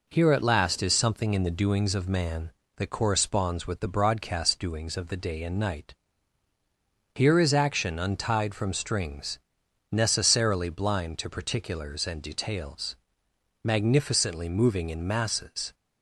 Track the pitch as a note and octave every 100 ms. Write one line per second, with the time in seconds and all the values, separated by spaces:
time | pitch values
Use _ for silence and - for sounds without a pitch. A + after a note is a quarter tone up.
0 | _ D#3+ E3 C#3+ A#2 A2 F2+ - F#2 -
1 | A#2 G#2+ A2 G2+ F2+ E2+ G2+ G2+ G#2 G2
2 | F2+ F#2+ E2+ D#2+ D#2+ _ _ - G2 -
3 | A2 F#2 - G#2+ F2+ E2+ - - G#2 G2
4 | G#2 A2+ - F2 D#2+ - F2+ D#2+ E2 F#2+
5 | E2 F#2 F2 D#2+ E2+ F#2 G#2+ D#2 - -
6 | _ _ _ _ _ _ _ _ _ _
7 | _ - C3+ E3+ D#3+ C#3+ C#3+ - F#2 D#2+
8 | F#2+ F#2+ - A2 G#2+ - G2+ F2+ - G#2+
9 | D#2+ C#2+ - - _ _ _ _ _ G#2
10 | A2 - G#2 B2 A2+ F#2+ F2 E2 G2+ G2+
11 | E2 D#2+ F2 - - A#2+ - E2+ D2 D2+
12 | - E2 D2 - - G2+ C#2+ - - -
13 | _ _ _ _ _ _ A2+ A2 A2 C#3+
14 | - B2 A2 E2 E2+ F#2 A#2+ F#2+ E2 D#2+
15 | F2 A2+ A2 - - - - _ _ _